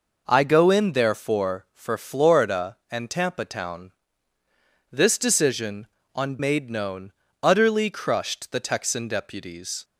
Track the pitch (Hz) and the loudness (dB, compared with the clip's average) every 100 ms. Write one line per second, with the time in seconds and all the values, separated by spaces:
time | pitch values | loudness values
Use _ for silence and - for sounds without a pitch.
0 | _ _ - 127 143 151 175 196 208 127 | _ _ 2 2 6 6 6 4 2 2
1 | 113 104 - 107 95 92 _ _ - 110 | 0 0 -2 0 0 -4 _ _ -8 -8
2 | - 135 156 160 104 92 90 - _ 120 | -6 2 6 6 4 -2 -4 -10 _ -10
3 | 117 175 180 - 110 110 90 87 92 _ | -8 -4 -4 -4 -10 -8 -10 -12 -16 _
4 | _ _ _ _ _ _ _ _ _ 127 | _ _ _ _ _ _ _ _ _ 0
5 | 202 - 247 - 147 117 110 101 110 _ | 2 2 0 2 2 0 -8 -10 -18 _
6 | _ - 135 127 139 147 127 113 101 95 | _ -6 -6 -4 -2 -2 -4 -6 -6 -8
7 | 95 _ _ _ 151 190 226 214 214 - | -14 _ _ _ 2 4 4 2 -2 -4
8 | - 110 - - - 127 - 117 - 123 | -2 -2 -4 -10 -8 -8 -4 -4 -4 -6
9 | 117 104 - 98 90 85 90 - - | -4 -6 -6 -14 -14 -14 -12 -12 -14